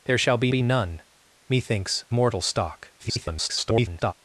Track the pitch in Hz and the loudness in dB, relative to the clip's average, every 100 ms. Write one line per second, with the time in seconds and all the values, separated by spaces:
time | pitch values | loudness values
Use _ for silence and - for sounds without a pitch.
0 | - 123 - 123 127 131 120 131 92 82 | 2 2 4 4 2 2 2 2 0 -6
1 | - _ _ _ _ 127 - 110 92 - | -14 _ _ _ _ -2 0 -2 -2 -6
2 | - 120 123 92 - - 85 - - _ | -2 0 2 0 -2 -2 -4 -6 -20 _
3 | - - - 80 - - - 113 113 85 | -6 -6 -6 -6 -4 -4 0 2 2 -2
4 | 107 - | -4 -2